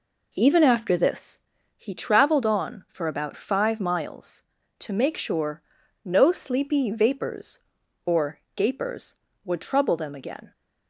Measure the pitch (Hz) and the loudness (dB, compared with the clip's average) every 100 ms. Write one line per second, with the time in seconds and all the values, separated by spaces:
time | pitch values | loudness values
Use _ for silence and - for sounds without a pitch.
0 | _ _ _ - 247 330 294 233 - 180 | _ _ _ 2 4 6 4 4 0 2
1 | 151 - - - _ _ _ _ - 185 | 2 0 -8 -10 _ _ _ _ -10 -8
2 | - 214 294 202 220 208 156 - _ - | 2 4 4 2 2 0 -2 -10 _ -6
3 | 165 151 147 - - 196 220 226 180 175 | -4 -4 -8 -10 -4 0 0 0 -2 -2
4 | 147 - - - _ _ _ _ - 196 | -4 -8 -8 -8 _ _ _ _ -6 0
5 | 277 320 - 165 151 151 _ _ _ _ | 0 -2 -4 -2 -2 -6 _ _ _ _
6 | 185 185 294 359 - 262 277 294 247 214 | 0 4 6 4 -2 -2 0 0 0 2
7 | 226 277 135 - - - _ _ _ _ | 0 0 -6 -6 -10 -12 _ _ _ _
8 | - 170 147 - _ - 214 262 - - | 0 0 0 -6 _ -2 -2 0 -6 -6
9 | - - _ _ - 175 - 269 277 165 | -10 -14 _ _ -6 -6 0 0 2 -2
10 | 151 143 165 - - _ _ _ | -4 -10 -12 -12 -16 _ _ _